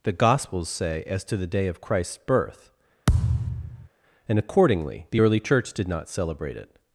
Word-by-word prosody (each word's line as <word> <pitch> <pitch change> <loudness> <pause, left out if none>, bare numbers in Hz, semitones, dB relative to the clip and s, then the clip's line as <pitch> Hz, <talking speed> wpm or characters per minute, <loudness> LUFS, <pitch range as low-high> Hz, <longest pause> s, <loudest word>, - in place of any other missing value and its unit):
The 110 - 0
Gospels 100 - +2
say 80 -2 -3
as 95 0 -4
to 110 - -3
the 90 - -4
day 95 +2 -1
of 90 - -5
Christ's - - -2
birth, - - -1 1.6
and 110 - +2
accordingly 100 - +2
the 115 - +3
early 110 0 +6
Church 125 +3 +2
did 105 -4 -4
not 80 -3 -5
celebrate 80 -6 -5
it. - - -16
95 Hz, 165 wpm, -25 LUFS, 85-110 Hz, 1.6 s, early